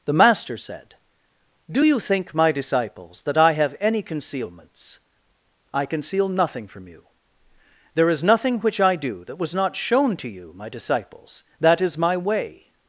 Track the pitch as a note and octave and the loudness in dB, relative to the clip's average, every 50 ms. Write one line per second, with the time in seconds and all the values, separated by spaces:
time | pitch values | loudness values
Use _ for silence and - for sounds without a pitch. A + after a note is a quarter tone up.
0 | _ - D3 D#3+ G3+ A#3+ G#3+ - - - A#2+ G#2 - - F#2+ D2 - _ - _ | _ 0 4 6 6 6 6 2 -2 -6 -6 -10 -8 -10 -10 -14 -16 _ -20 _
1 | _ _ _ _ _ _ _ _ _ _ _ _ _ - D#3+ B3+ D4+ D#4 D4 A#3 | _ _ _ _ _ _ _ _ _ _ _ _ _ -4 0 2 4 4 4 2
2 | - - G3 F#3+ F3+ - - D#3+ D#3+ D#3+ D3 C#3+ C3+ - C#3 B2+ A#2+ G#2 _ - | 2 0 0 -2 -2 -4 0 2 2 4 2 0 -2 0 0 0 -2 -2 _ -16
3 | F2+ E2+ F2 - - D3 C#3 D#3 D#3+ E3 D#3 D3+ D3+ C3+ C3+ - G3 A3 A3+ A3 | -20 -18 -18 -8 -6 -2 4 6 6 6 6 4 0 0 0 -2 -2 0 0 -2
4 | - - E3 D3+ - - - C3+ A#2 F#2 F2 F2 D2+ _ _ - - - - - | -4 -4 -4 -4 -4 -4 -4 -4 -6 -6 -10 -18 -20 _ _ -10 -8 -8 -8 -10
5 | _ _ _ _ _ _ _ _ _ _ _ _ _ _ - C#3 C#3+ - E3 D3+ | _ _ _ _ _ _ _ _ _ _ _ _ _ _ -4 -4 -4 -2 -4 -2
6 | D3 - G3 F#3+ G3 G3 F#3 F#3 F3+ D3+ - B2+ G#2+ G2 - G2+ F#2 F2+ E2 - | -2 -2 0 0 0 0 2 0 0 0 -2 -10 -12 -12 -16 -18 -18 -18 -20 -20
7 | _ _ _ _ _ _ _ _ _ _ _ _ _ _ _ _ _ _ _ D#3+ | _ _ _ _ _ _ _ _ _ _ _ _ _ _ _ _ _ _ _ 2
8 | E3 E3+ E3 C3+ D3+ F#3+ A3+ A3 - B3+ B3 A3 G3 A3 - - G3 F#3 F#3 D#3+ | 2 2 2 2 4 4 4 4 2 -2 -2 0 -2 -2 0 2 2 2 2 0
9 | C#3+ C3 G#2 F2+ F2 - C3+ F3 F3 D3 D#3+ F#3+ F#3+ F#3 - - - - A#3 C4 | -4 -6 -6 -6 -10 -14 -6 -4 -4 -2 -2 -2 -2 -2 -4 -4 -2 0 2 2
10 | C#4+ B3 F#3+ - - B2 G2+ F2+ F2+ D#2+ D#2+ F#2 G#2 A2 B2+ A#2 - - C#3+ A#2+ | 2 2 -2 -4 -6 -10 -10 -12 -16 -16 -16 -14 -14 -12 -8 -6 -2 0 -2 -2
11 | G2+ _ - - - - - - _ _ _ _ D#3 E3 E3+ E3 F#3 F3 D3+ D#3+ | -2 _ -20 -20 -12 -10 -10 -10 _ _ _ _ 4 4 4 4 2 -2 0 0
12 | E3 E3+ F#3 F3+ F3 G3 A3 G#3 C3 E2 D#2 - _ _ _ _ _ | 0 0 -2 -2 -2 -2 -2 -2 -4 -6 -10 -18 _ _ _ _ _